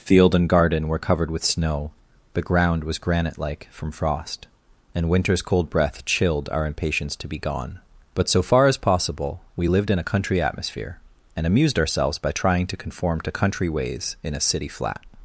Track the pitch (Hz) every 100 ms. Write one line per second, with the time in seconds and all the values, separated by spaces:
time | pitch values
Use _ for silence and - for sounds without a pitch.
0 | - 95 92 87 87 87 85 80 78 80
1 | - 85 80 80 - - 80 73 76 -
2 | _ _ _ - - 87 87 82 78 78
3 | - 85 82 76 73 76 - - 78 -
4 | 78 76 82 - - _ _ _ _ 87
5 | 82 92 90 90 - 92 78 85 76 -
6 | - - 90 73 69 78 76 73 78 -
7 | - - - 73 78 69 - - _ -
8 | _ - 90 95 - 127 139 131 - 90
9 | - 71 71 - - - 87 95 104 95
10 | - 98 - 92 73 - - - 55 80
11 | - _ _ - 82 107 156 87 76 -
12 | 69 69 73 - 95 90 90 - 87 -
13 | 90 80 - - 98 - 87 76 62 62
14 | - - 80 73 - 78 76 - 55 -
15 | - -